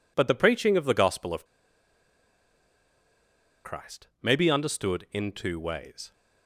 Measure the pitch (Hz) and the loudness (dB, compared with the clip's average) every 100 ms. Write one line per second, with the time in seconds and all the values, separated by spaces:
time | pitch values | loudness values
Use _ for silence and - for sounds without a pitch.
0 | _ - 135 127 202 247 220 190 139 107 | _ -2 0 4 4 4 2 2 2 4
1 | 95 - 90 82 _ _ _ _ _ _ | 2 2 -8 -8 _ _ _ _ _ _
2 | _ _ _ _ _ _ _ _ _ _ | _ _ _ _ _ _ _ _ _ _
3 | _ _ _ _ _ _ - - - - | _ _ _ _ _ _ -14 -14 -14 -20
4 | - _ 110 143 170 143 147 - 101 87 | -20 _ 0 2 4 2 -2 -4 -4 -4
5 | - 104 104 - 98 85 82 78 - - | -4 -6 -4 -6 -8 -6 -6 -8 -10 -18
6 | - _ _ _ | -20 _ _ _